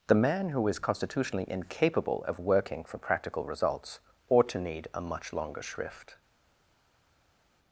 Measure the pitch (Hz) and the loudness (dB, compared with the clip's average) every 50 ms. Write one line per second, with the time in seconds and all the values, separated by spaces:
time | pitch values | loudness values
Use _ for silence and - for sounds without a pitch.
0 | _ - - 104 117 139 170 196 196 175 143 131 110 104 90 - - - 104 - | _ 6 6 6 6 4 2 2 -2 0 0 2 2 2 2 2 0 -2 0 0
1 | - - - 139 127 - - 95 92 - - 95 87 - - - 160 165 - 107 | -2 -2 0 -2 -2 0 0 -2 -2 -2 -4 -4 -4 -6 0 2 2 4 4 2
2 | - - - - - - - - 87 98 95 98 - - - 73 78 - - - | 0 0 -4 -2 -2 -4 -6 -2 2 4 4 4 4 0 -8 -8 -8 -10 -12 -12
3 | - - 90 82 - - - 82 71 71 76 - 90 82 - - - - - - | 0 0 0 0 0 -6 -6 -6 -4 -4 -2 0 0 0 0 -2 -8 -14 -18 -18
4 | _ _ _ _ _ _ 123 120 120 120 - 95 90 85 80 80 82 - - 87 | _ _ _ _ _ _ 4 4 6 4 0 -4 -4 -4 -6 -6 -10 -8 -8 -8
5 | 87 85 80 76 - - - 82 78 76 71 - - - - - - 82 - - | -6 -6 -6 -8 -8 -6 -6 -6 -4 -4 -8 -10 -10 -10 -8 -8 -8 -8 -8 -14
6 | - - - _ _ _ _ _ _ _ _ _ _ _ _ _ _ _ _ _ | -20 -20 -20 _ _ _ _ _ _ _ _ _ _ _ _ _ _ _ _ _
7 | _ _ _ _ _ _ _ _ _ _ _ _ _ _ | _ _ _ _ _ _ _ _ _ _ _ _ _ _